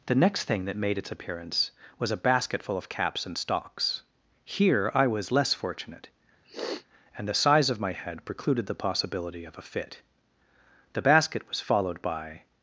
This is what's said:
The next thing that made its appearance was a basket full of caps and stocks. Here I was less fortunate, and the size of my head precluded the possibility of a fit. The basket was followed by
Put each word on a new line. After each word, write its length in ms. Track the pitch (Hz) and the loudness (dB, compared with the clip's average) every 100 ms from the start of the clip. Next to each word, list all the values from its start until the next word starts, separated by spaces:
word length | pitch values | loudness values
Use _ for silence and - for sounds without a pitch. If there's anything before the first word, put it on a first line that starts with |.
| - | 2
The 80 | |
next 300 | 127 185 202 | 4 4 2
thing 200 | - 104 | -2 -2
that 120 | 95 101 | -2 -2
made 200 | 104 98 | 0 0
its 140 | - | -4
appearance 600 | - - 85 85 - - _ - _ | -10 -8 -8 -4 -2 -4 _ -20 _
was 120 | 110 | -4
a 60 | 104 | 0
basket 460 | 127 127 - - | 4 2 2 -4
full 140 | - 95 | -2 -6
of 120 | - | -6
caps 360 | - 90 - | -2 -2 -2
and 120 | - 82 | -8 -8
stocks. 640 | - 92 - - - - _ _ _ _ | -2 -4 -4 -4 -4 -4 _ _ _ _
Here 480 | - - 202 117 98 | -14 2 4 4 2
I 100 | - | 2
was 260 | 135 107 95 | 2 2 0
less 220 | 131 139 | 0 2
fortunate, 560 | - 92 85 - 82 - _ _ _ _ - - - _ _ _ - | -2 -4 -6 -12 -14 -20 _ _ _ _ -8 -6 -8 _ _ _ -8
and 120 | 101 | -2
the 60 | |
size 340 | 98 147 151 131 | 2 6 6 4
of 120 | 110 | 0
my 120 | 98 | -4
head 320 | 90 87 82 | -4 -8 -8
precluded 420 | - - - 120 104 | -8 -4 0 0 0
the 80 | |
possibility 720 | 101 101 90 92 95 87 85 | -2 -2 -2 -2 -4 -4 -8
of 140 | 82 - | -12 -14
a 40 | |
fit. 380 | - - - - _ _ _ _ _ _ _ _ _ | -6 -6 -6 -12 _ _ _ _ _ _ _ _ _
The 80 | - | 0
basket 480 | 131 156 - - - | 6 6 4 -6 -6
was 120 | - | -10
followed 400 | - 107 92 85 | 2 2 2 -2
by 420 | 90 80 78 80 _ _ | -4 -4 -8 -14 _ _